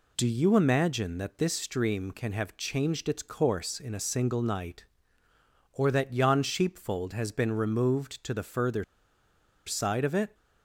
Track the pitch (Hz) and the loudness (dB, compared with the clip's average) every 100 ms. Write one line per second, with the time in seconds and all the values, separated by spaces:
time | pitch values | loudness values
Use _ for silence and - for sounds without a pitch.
0 | _ - 123 117 175 220 147 127 170 120 | _ -2 -2 2 4 6 6 4 2 -2
1 | 90 87 98 - 165 - - 131 113 101 | -4 -4 -6 -2 -2 -2 -4 0 0 0
2 | 95 - 113 101 101 - - 139 147 156 | -4 -6 -6 -4 -6 -6 -4 -2 0 -2
3 | - 147 - - 147 92 - - 131 101 | -4 -6 -8 0 2 2 -4 -8 -6 -6
4 | - 127 123 120 117 98 87 - - _ | -2 0 0 0 0 -2 -6 -12 -20 _
5 | _ _ _ _ _ _ _ - 139 135 | _ _ _ _ _ _ _ 0 2 2
6 | 135 120 131 139 139 - 185 - - 92 | 0 2 4 4 2 0 0 0 -4 -2
7 | 92 101 107 - 113 110 110 110 127 135 | -2 -4 -4 0 0 2 0 2 2 2
8 | 135 - - 107 - - 123 113 92 _ | -2 -10 -6 -6 -4 -2 0 -2 -6 _
9 | _ _ _ _ _ _ - - 104 113 | _ _ _ _ _ _ -8 -2 0 0
10 | 139 180 208 _ _ _ | 0 0 -2 _ _ _